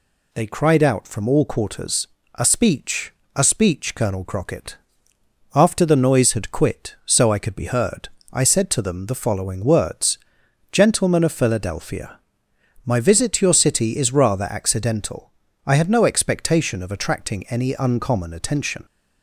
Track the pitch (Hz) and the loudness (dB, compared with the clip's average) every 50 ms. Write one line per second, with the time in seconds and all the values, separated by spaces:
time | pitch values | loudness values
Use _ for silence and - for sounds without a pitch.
0 | _ _ _ _ _ _ _ 113 113 104 - - 147 156 165 151 151 139 113 - | _ _ _ _ _ _ _ -8 -8 -8 -6 -2 2 4 4 6 4 4 2 0
1 | _ - - 113 104 120 139 151 143 - - 127 107 98 - - - - - - | _ -8 -8 -6 -2 2 2 2 2 0 -2 -4 -4 -4 -6 -10 -8 -6 -6 -6
2 | - _ _ _ _ _ - - 123 - - - 240 220 156 120 _ - - - | -6 _ _ _ _ _ -8 -2 0 0 2 2 2 2 2 0 _ -8 -8 -8
3 | - - _ _ _ _ _ - 135 - - - 220 208 147 - - - - - | -8 -10 _ _ _ _ _ -2 0 0 2 2 2 2 2 0 -6 -10 -4 -2
4 | 117 101 95 95 92 - - 98 87 - - 87 _ - - _ _ _ _ _ | -2 -2 -2 -6 -8 -8 -8 -8 -6 -8 -10 -10 _ -16 -18 _ _ _ _ _
5 | _ _ _ _ _ _ _ _ _ _ - 139 165 262 - - 180 156 156 135 | _ _ _ _ _ _ _ _ _ _ 4 4 4 4 4 0 2 4 4 4
6 | 127 131 135 131 123 - - 110 98 - - - 156 120 - _ _ - - _ | 4 4 4 4 4 2 0 -2 -6 -6 0 0 0 0 0 _ _ -18 -18 _
7 | _ - - - 127 110 104 101 - 110 98 - - - - 123 110 - - - | _ -2 2 2 4 2 2 0 -4 -6 -8 -8 -8 -4 -2 -2 -2 -2 -6 -10
8 | - - - _ _ - - 123 131 - - 190 202 196 - - 98 110 87 90 | -16 -18 -20 _ _ -10 -4 -2 0 2 2 2 0 0 -2 -4 -4 -4 -6 -6
9 | 95 107 127 - - 120 104 95 95 95 92 92 104 127 165 147 92 82 - _ | -6 -8 -8 -4 -2 -2 -2 -2 -4 -6 -6 -2 2 4 4 4 4 0 -4 _
10 | - - - - _ _ _ _ _ _ _ _ _ _ - - 196 220 214 - | -2 -2 -2 -4 _ _ _ _ _ _ _ _ _ _ 2 4 4 4 4 2
11 | 190 180 175 170 170 156 - - 131 113 113 107 101 92 80 76 - - - 87 | 2 2 2 2 2 0 0 0 0 0 0 0 -4 -6 -8 -8 -10 -10 -10 -10
12 | - - - _ _ _ _ _ _ _ _ _ _ _ _ - _ 117 120 120 | -10 -14 -18 _ _ _ _ _ _ _ _ _ _ _ _ -10 _ -2 -2 2
13 | 117 175 214 202 254 220 - - 196 180 175 - - 156 - - 117 113 - - | 4 4 4 4 2 0 0 0 2 2 4 4 2 2 0 0 -2 -2 -2 -2
14 | 135 117 127 143 135 110 98 92 98 - 104 101 - - - 113 104 120 110 104 | -2 0 2 4 4 4 2 -2 -4 -6 -6 -6 -4 -2 -2 0 -2 -2 -2 -2
15 | - - - - - _ _ _ _ _ _ _ _ 143 139 147 170 175 226 240 | -4 -8 -12 -12 -16 _ _ _ _ _ _ _ _ 0 2 2 2 2 2 4
16 | 202 143 - - - - 117 - - - 160 170 - - - 92 90 92 101 - | 4 2 2 0 -2 -2 -4 -4 0 0 0 0 0 -2 -6 -8 -8 -8 -8 -6
17 | - - 156 - - - 110 95 - - 120 120 127 131 135 - 131 127 123 117 | -4 -4 -4 -4 -4 -8 -8 -8 -6 -6 -4 -4 -2 -4 -4 -2 0 0 0 0
18 | - - 127 98 85 82 85 85 - - 147 147 - - - - - _ _ _ | 0 -2 -2 -2 -2 -8 -10 -10 -6 -4 -4 -4 -4 -6 -8 -10 -14 _ _ _
19 | _ _ _ _ | _ _ _ _